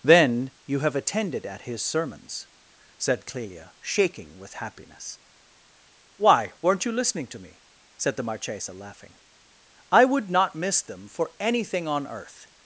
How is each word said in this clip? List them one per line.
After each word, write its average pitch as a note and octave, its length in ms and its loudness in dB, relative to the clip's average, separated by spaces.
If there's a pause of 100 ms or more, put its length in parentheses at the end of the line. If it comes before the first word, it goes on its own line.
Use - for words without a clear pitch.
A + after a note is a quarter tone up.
Then C3 480 6 (140)
you C3+ 140 -2
have C#3 160 0
attended C#3+ 500 -4
at G2 180 -10
his A#2 200 -8
sermons?" C#3+ 640 -6 (500)
said - 280 -2
Clelia, F#2 540 -12
shaking F#2 580 -2
with F#2+ 180 -16
happiness." - 640 -14 (960)
Why, D3+ 440 6
weren't F#3 240 2
you A#3+ 60 -2
listening A3 360 -4
to A#2 120 -14
me?" - 240 -20 (340)
said - 180 0
the C3 80 -4
marchesa, A2 500 -6
laughing." G2 460 -18 (720)
I A3+ 140 10
would B3+ 240 0
not F3+ 260 2
miss F3+ 260 -2
them G2 260 -14
for - 320 -4
anything G3+ 480 -2
on C#3+ 200 -2
earth. - 400 -14 (180)